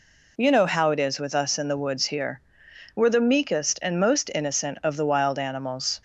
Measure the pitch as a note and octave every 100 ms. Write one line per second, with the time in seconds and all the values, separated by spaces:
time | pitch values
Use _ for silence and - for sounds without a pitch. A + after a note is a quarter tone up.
0 | _ _ _ - C4 B3+ F3 E3 D#3 D3
1 | C#3 C3+ C#3+ C#3+ C#3 - D3 C#3+ C#3+ C3
2 | - D3 C3 C3+ _ _ - - - -
3 | A#3 A#3 A#3+ C#4 C#4+ D#3 D3+ - F#3 F3
4 | G3+ C#4+ - D#3+ D3 - D3 - D#3+ D3
5 | D3+ C#3+ C#3 C3+ C3+ C3+ C3+ C3 - -